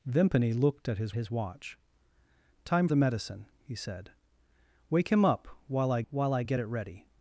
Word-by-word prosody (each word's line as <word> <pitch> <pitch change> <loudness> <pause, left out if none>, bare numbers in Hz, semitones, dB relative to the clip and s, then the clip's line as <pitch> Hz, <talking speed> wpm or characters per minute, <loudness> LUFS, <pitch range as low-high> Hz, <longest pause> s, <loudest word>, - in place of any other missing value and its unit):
Vimpany 135 -5 +3
looked 140 +3 +1
at 115 - -2
his 110 0 -5
his 115 -2 -5
watch. 115 -6 -6 0.9
"Time 175 +1 +3
the 150 - +1
medicine," 115 -7 +1 0.2
he - - -10
said. - - -10 0.8
"Wake 170 +2 +2
him 210 -2 +6
up 190 - +2 0.2
while 135 -1 0
I 120 -2 +1
while 140 -1 0
I 125 -2 +1
get 125 +1 -1
it 120 - -3
ready." 105 -4 -8
130 Hz, 175 wpm, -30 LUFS, 115-145 Hz, 0.9 s, him